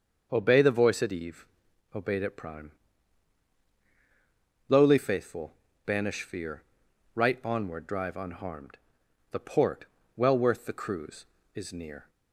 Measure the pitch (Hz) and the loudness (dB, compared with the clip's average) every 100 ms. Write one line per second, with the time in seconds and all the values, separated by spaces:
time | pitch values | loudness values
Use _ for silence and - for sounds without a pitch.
0 | _ _ _ 117 101 127 139 117 120 101 | _ _ _ 0 6 6 6 6 2 2
1 | 117 90 85 82 - _ _ _ _ 107 | -4 -4 -8 -14 -20 _ _ _ _ -10
2 | 98 98 98 - 82 78 76 _ _ _ | -4 -4 -4 -8 -14 -14 -18 _ _ _
3 | _ _ _ _ _ _ _ _ _ _ | _ _ _ _ _ _ _ _ _ _
4 | _ _ _ _ _ _ _ 135 143 139 | _ _ _ _ _ _ _ 6 8 6
5 | - 92 - 87 76 _ _ _ - 104 | 4 -4 -4 -12 -12 _ _ _ -4 -2
6 | 104 - - 90 80 76 _ _ _ _ | -2 -6 -10 -10 -10 -12 _ _ _ _
7 | _ 113 120 127 113 113 98 82 78 98 | _ 0 0 0 -4 -4 -4 -10 -8 -6
8 | 92 92 95 87 95 76 69 - _ _ | -6 -8 -12 -10 -12 -12 -18 -20 _ _
9 | _ _ _ - - - 113 73 - _ | _ _ _ -10 -2 0 0 -2 -18 _
10 | _ - 127 131 123 107 - - - 90 | _ -2 0 2 2 0 -8 -10 -8 -8
11 | 73 - - _ _ - 92 87 80 73 | -10 -18 -20 _ _ -14 -12 -12 -12 -14
12 | - _ _ | -20 _ _